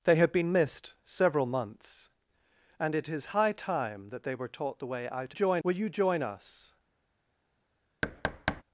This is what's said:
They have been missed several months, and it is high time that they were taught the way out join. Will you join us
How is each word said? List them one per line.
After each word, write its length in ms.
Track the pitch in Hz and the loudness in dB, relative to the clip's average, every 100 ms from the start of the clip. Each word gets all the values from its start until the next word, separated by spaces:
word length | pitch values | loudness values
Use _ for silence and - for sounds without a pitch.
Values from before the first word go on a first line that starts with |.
They 120 | - | 6
have 160 | 160 170 | 6 6
been 200 | 180 170 | 4 2
missed 420 | 180 143 - - _ | 4 2 -2 -14 _
several 420 | - - 180 147 | -14 2 2 4
months, 640 | 127 127 107 110 - - - _ _ _ _ _ _ _ | 0 -2 -4 -10 -18 -16 -18 _ _ _ _ _ _ _
and 160 | 156 | -2
it 120 | 156 151 | -2 -2
is 200 | 156 - | -8 -2
high 240 | 202 214 | 2 2
time 580 | 208 - 165 113 101 101 | 0 -4 -2 -2 -6 -12
that 140 | 120 | -8
they 100 | 143 | -8
were 140 | 127 123 | -6 -8
taught 320 | - 143 - | -4 -6 -6
the 80 | 123 | -8
way 200 | 123 123 | -6 -6
out 260 | 127 131 | -6 -8
join. 340 | - 190 180 | 0 2 4
Will 120 | 180 180 | 2 0
you 120 | 214 | -2
join 340 | 185 190 170 | 2 2 2
us 520 | 120 98 - - - _ _ _ _ _ _ _ _ _ _ _ _ _ - - - - - - _ | -2 -6 -14 -16 -18 _ _ _ _ _ _ _ _ _ _ _ _ _ -8 -4 -8 -4 -6 -6 _